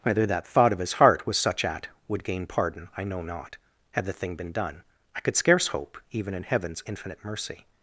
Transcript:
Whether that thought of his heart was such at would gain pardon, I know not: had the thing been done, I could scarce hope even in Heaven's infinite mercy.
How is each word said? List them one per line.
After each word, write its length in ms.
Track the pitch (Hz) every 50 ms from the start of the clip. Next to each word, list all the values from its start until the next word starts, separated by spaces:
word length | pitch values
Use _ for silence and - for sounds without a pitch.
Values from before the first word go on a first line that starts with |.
| -
Whether 220 | 117 107 107 110
that 220 | 101 92 85 -
thought 260 | - - 139 120 117 104
of 60 | 87
his 140 | 90 - -
heart 340 | - 147 127 95 - -
was 100 | - 101
such 260 | - - 110 - - -
at 240 | 87 80 80 - - - _ _
would 160 | - 104 95 -
gain 240 | - 92 92 90
pardon, 420 | - - - 95 85 80 85 82 - -
I 60 | - 95
know 180 | 101 95 90
not: 360 | 85 82 85 85 - - - - _ _ _ _ _ _
had 140 | - - 95
the 80 | 95 92
thing 220 | - - 90 87
been 160 | 80 87 85
done, 320 | 82 113 98 80 73 82 - _ _ _ _ _ _
I 40 | -
could 160 | - - -
scarce 320 | - - 165 175 180 -
hope 300 | - - 71 73 - - - _ _
even 220 | - 113 98 101 98
in 100 | 90 87
Heaven's 400 | - 131 110 87 80 82 - -
infinite 380 | - 104 - - 98 - _ -
mercy. 420 | 107 107 - - - - - _ _ _ _